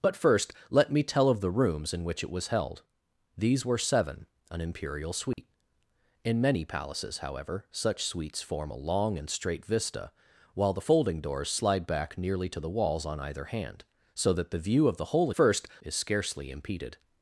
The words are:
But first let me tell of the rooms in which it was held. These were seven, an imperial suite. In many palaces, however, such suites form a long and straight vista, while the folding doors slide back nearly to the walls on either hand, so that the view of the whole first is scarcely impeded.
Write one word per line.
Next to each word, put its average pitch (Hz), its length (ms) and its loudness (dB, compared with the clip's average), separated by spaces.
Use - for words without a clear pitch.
But 190 140 2
first - 380 4
let 143 220 6
me 147 120 4
tell 139 260 4
of 113 120 2
the 92 100 2
rooms 85 420 0
in 87 100 -4
which 82 200 -4
it - 80 -6
was 90 160 -4
held. - 360 -2
These 123 280 2
were 123 120 2
seven, 101 480 0
an 87 120 -4
imperial 78 520 -4
suite. - 340 -4
In 117 180 2
many 123 240 2
palaces, 71 540 -6
however, 71 520 -6
such - 320 -2
suites - 380 -4
form 76 280 -6
a 62 80 -8
long 92 400 0
and 73 120 -8
straight - 360 -4
vista, - 460 -2
while 98 200 2
the 95 80 -4
folding 107 420 2
doors 71 280 -4
slide 98 360 2
back 76 320 -4
nearly 90 320 -2
to - 100 -6
the 80 100 -4
walls 85 360 0
on 78 160 -4
either 71 240 -8
hand, 82 400 -8
so - 180 2
that 85 180 0
the 87 80 -2
view 117 280 4
of 95 100 2
the - 140 -6
whole 160 200 2
first - 380 4
is - 140 -8
scarcely 95 540 -2
impeded. 71 480 -8